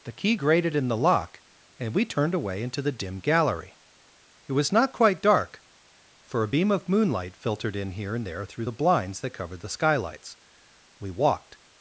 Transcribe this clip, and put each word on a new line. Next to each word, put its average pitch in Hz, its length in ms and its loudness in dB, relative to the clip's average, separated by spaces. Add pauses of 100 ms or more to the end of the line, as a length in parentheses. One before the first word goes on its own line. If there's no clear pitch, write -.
The 123 80 -12
key 214 240 0
grated 160 440 2
in 131 120 2
the 113 80 2
lock 123 440 0 (380)
and 117 160 -6
we 220 100 2
turned 165 300 0
away 104 280 -2
into 127 200 -6
the 143 100 0
dim 95 280 -8
gallery. 143 580 0 (680)
It 139 60 -6
was 143 200 2
not 254 200 2
quite 202 300 2
dark, 160 400 2 (580)
for 117 220 -2
a 104 80 -2
beam 165 200 2
of 196 200 0
moonlight 143 480 0
filtered 107 400 -4
in 98 160 -4
here 101 200 -4
and 117 140 -4
there 90 180 -8
through 113 200 -8
the 117 100 -4
blinds 117 480 0
that 131 140 -8
covered 90 260 -10
the 104 80 -12
skylights. 113 680 -2 (640)
We 98 120 -8
walked 113 480 -2 (220)